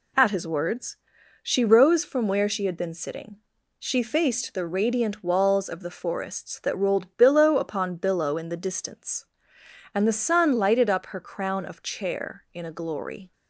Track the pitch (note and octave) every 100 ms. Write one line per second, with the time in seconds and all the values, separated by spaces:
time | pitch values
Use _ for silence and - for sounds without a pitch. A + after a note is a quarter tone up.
0 | _ - A3+ G3 E3 D#3 E3 A#3+ - -
1 | _ _ _ _ - - A3+ A3+ D4 E4+
2 | - C4 G#3+ G3+ G#3 - G3 E3+ E3+ E3
3 | - - - G3+ _ _ _ _ - B3+
4 | A3+ D#4 D#4+ - - F#3 E3+ F3+ A3+ A#3+
5 | A3+ G3+ F3 F3+ G3 G3 F#3+ F3 F3+ -
6 | F3 E3 C3+ - - - - F3+ G3 G3
7 | F#3 - B3 D4 D#4 D4+ - G3+ F#3 E3+
8 | F#3+ F#3 D3 D#3 E3 E3+ F#3 - - -
9 | - - - _ _ _ - - - G3+
10 | G#3+ G#3+ - E4+ E4 A#3 G3 A#3+ G#3+ F#3+
11 | - F#3 - - F#3+ G3 F3+ F3 - -
12 | F#3+ - - F#3+ _ F3 E3+ E3 E3 D3+
13 | - - F#3 _